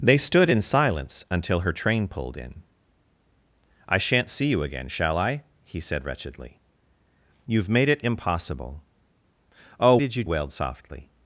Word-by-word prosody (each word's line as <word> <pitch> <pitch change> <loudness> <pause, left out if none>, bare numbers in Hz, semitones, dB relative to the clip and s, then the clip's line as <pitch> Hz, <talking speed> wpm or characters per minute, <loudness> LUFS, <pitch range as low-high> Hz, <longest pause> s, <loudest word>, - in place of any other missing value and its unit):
They 130 +3 +8
stood 170 +5 +5
in 110 - +4
silence 120 - 0
until 90 0 -1
her 85 -1 -1
train 105 +5 0
pulled 65 -9 -10
in. - - -15 1.2
"I - - +3
shan't 125 -1 +2
see 140 - 0
you 140 - +1
again, 65 -3 -7
shall 80 +2 -1
I?" 125 +10 -2 0.2
he 85 - -12
said 75 -4 -4
wretchedly. 65 -2 -11 0.9
"You've 110 -4 -1
made 125 +6 +4
it 145 - +2
impossible. 85 - -4 1.0
Oh, 125 +1 +7
did 125 -1 0
you 120 - -2
wailed 75 -7 -3
softly. - - -9
100 Hz, 150 wpm, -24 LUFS, 80-125 Hz, 1.2 s, They